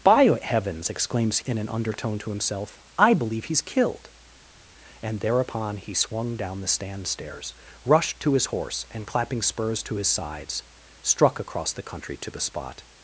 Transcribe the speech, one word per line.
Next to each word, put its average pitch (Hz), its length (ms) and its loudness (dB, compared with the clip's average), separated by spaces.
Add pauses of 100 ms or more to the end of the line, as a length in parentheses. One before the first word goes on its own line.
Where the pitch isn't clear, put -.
'By 214 380 10
Heavens!' 98 480 -2
exclaims 113 560 0
in 113 140 -2
an 107 100 -4
undertone 110 500 -2
to 104 120 -6
himself, 101 480 -6 (200)
'I 220 160 8
believe 113 320 -2
he's 156 140 0
killed!' - 500 -2 (880)
And 107 200 -4
thereupon 110 560 0
he 98 180 -10
swung 113 420 -2
down 98 240 -4
the 92 60 -4
stand 98 400 -4
stairs, - 480 -8 (320)
rushed 156 340 4
to 139 140 2
his 127 120 2
horse, - 440 -6
and, 107 160 -10
clapping 120 340 -2
spurs 110 440 -2
to 113 100 -6
his 101 140 0
sides, 78 540 -4 (380)
struck - 380 4
across 95 340 -6
the - 100 -10
country 76 360 -10
to - 100 -10
the - 120 -10
spot. - 420 -6 (220)